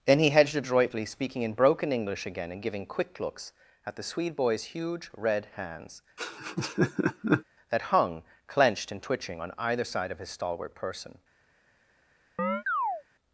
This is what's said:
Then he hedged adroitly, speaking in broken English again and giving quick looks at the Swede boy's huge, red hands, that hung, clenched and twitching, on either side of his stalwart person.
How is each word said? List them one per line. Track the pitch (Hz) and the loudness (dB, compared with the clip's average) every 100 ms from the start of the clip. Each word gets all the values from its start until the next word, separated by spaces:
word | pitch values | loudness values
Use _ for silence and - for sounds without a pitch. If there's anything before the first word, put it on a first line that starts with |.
Then | - 143 | 6 6
he | 156 | 8
hedged | 151 143 | 6 6
adroitly, | 151 127 127 123 113 | 2 2 4 4 0
speaking | 107 - 131 131 | -6 -6 -6 -2
in | 113 | -4
broken | 110 135 160 156 | 4 4 6 0
English | 123 101 95 | 0 -2 -4
again | - 95 85 | -6 -6 -8
and | 92 | -6
giving | 110 101 95 | -6 -6 -6
quick | - - - | -4 -4 -4
looks | 80 - - _ _ _ | -6 -6 -18 _ _ _
at | - | -12
the | - | -10
Swede | 101 - 170 | -8 -4 -4
boy's | 143 123 113 | 0 0 0
huge, | - 165 165 170 - | -4 -8 -6 -6 -10
red | - 110 104 - | -2 0 0 -2
hands, | - 90 82 - - _ - - - - - - - - - - - 214 151 - _ _ | -10 -10 -10 -14 -18 _ -12 -12 -10 -8 -6 -4 0 2 2 -2 0 0 0 0 _ _
that | 113 - | -2 4
hung, | 185 107 82 - _ _ | 4 4 -2 -14 _ _
clenched | - 131 95 - | 4 4 4 -8
and | 101 | -10
twitching, | - 131 - 85 | -4 -4 -4 -8
on | 85 - | -8 -4
either | 117 120 | -2 -2
side | 113 107 92 | -2 -2 -4
of | 87 | -6
his | 92 | -10
stalwart | - 90 87 82 | -6 -4 -4 -8
person. | - 95 95 - - _ _ _ _ _ _ _ _ _ _ _ - 539 571 622 1077 932 679 _ _ _ | -8 -8 -8 -14 -20 _ _ _ _ _ _ _ _ _ _ _ -4 -2 0 -2 -2 0 -4 _ _ _